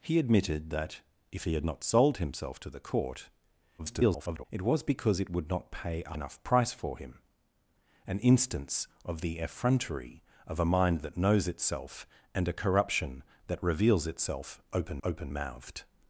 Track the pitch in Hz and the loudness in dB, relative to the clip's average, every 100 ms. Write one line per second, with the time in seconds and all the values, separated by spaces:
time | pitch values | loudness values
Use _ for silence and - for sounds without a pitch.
0 | - 160 131 110 92 76 78 78 80 - | 2 2 6 6 6 -4 -2 -4 -6 -10
1 | _ _ _ - - 78 78 69 - 113 | _ _ _ -6 -2 0 0 -4 2 4
2 | 143 127 76 - 67 67 - 69 - 120 | 4 2 -4 -4 -10 -10 -12 -14 -4 -2
3 | 65 65 - _ _ _ _ - 80 - | -2 -8 -16 _ _ _ _ -12 -8 2
4 | 117 85 - 78 - - 95 147 - 135 | 2 2 -4 -8 -8 -4 0 0 -2 0
5 | 113 92 92 87 80 90 - - 87 82 | 0 0 0 -2 -2 -4 -4 -10 -6 -6
6 | 78 76 71 - - 123 117 - 76 64 | -6 -8 -8 -12 2 2 2 -4 -8 -8
7 | 65 - _ _ _ _ _ _ _ _ | -12 -16 _ _ _ _ _ _ _ _
8 | - 98 123 127 - 73 69 - - _ | -6 2 6 6 4 -4 -6 -8 -8 _
9 | - 82 85 82 82 - 123 131 - 71 | -8 -4 -4 -2 -6 0 2 2 0 -6
10 | 62 - _ _ - 82 85 92 90 82 | -8 -16 _ _ -8 0 2 4 4 2
11 | 76 87 95 104 87 - - 69 69 - | -2 0 4 4 2 -2 -4 -4 -8 -16
12 | - _ _ 95 87 - 101 95 - - | -20 _ _ -2 -2 0 2 2 2 -2
13 | 73 67 - _ - 87 87 80 110 95 | -4 -8 -16 _ -8 -2 0 4 4 4
14 | 78 78 - 69 67 - _ 95 80 71 | 2 -6 -6 -6 -8 -16 _ -4 -4 -4
15 | 90 80 71 71 69 60 - - - _ | -4 -4 -6 -6 -6 -10 -16 -18 -18 _